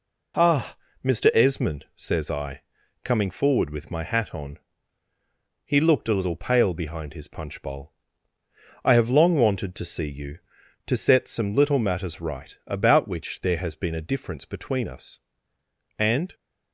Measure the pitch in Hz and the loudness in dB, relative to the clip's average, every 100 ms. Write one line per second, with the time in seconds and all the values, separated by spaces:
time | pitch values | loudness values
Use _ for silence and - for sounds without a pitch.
0 | _ _ _ - 170 147 - - _ _ | _ _ _ 2 4 4 -2 -14 _ _
1 | 127 123 143 113 131 - 104 73 - - | -2 4 4 6 4 2 -2 -2 -10 -14
2 | - 85 76 73 71 67 _ _ _ _ | -2 -2 0 -4 -4 -10 _ _ _ _
3 | - 117 98 - 143 127 78 76 - 82 | -2 0 0 0 2 2 0 -4 -6 -8
4 | 80 117 107 80 71 76 _ _ _ _ | -4 -4 -4 -8 -10 -12 _ _ _ _
5 | _ _ _ _ _ _ _ 143 160 147 | _ _ _ _ _ _ _ 2 4 2
6 | - 98 90 80 - 127 104 82 76 82 | 2 0 0 -4 0 2 2 0 -6 -6
7 | 76 80 73 - 78 - 69 69 67 _ | -8 -10 -12 -10 -10 -8 -8 -8 -12 _
8 | _ _ _ _ _ _ - - - 120 | _ _ _ _ _ _ -20 -4 2 4
9 | 113 135 175 160 113 98 92 - 87 - | 4 4 4 4 2 2 -4 -6 -6 -4
10 | 76 69 71 73 _ _ _ _ - 123 | -4 -6 -10 -10 _ _ _ _ -4 0
11 | - 131 - - 101 110 143 143 104 90 | 4 4 2 -4 0 2 2 2 0 -2
12 | 90 - 82 67 - - - 101 113 147 | -4 -6 -6 -6 -12 -20 -8 0 4 2
13 | 107 87 - - 95 82 87 - 87 80 | 2 -8 -8 -4 -2 0 -2 -4 -4 -4
14 | 80 135 - 76 - 95 - 131 95 65 | -4 -6 -6 -10 -10 -12 -4 -4 -4 -8
15 | - - _ _ _ _ _ _ _ - | -16 -18 _ _ _ _ _ _ _ -2
16 | 110 123 180 - _ _ _ | 0 0 -4 -12 _ _ _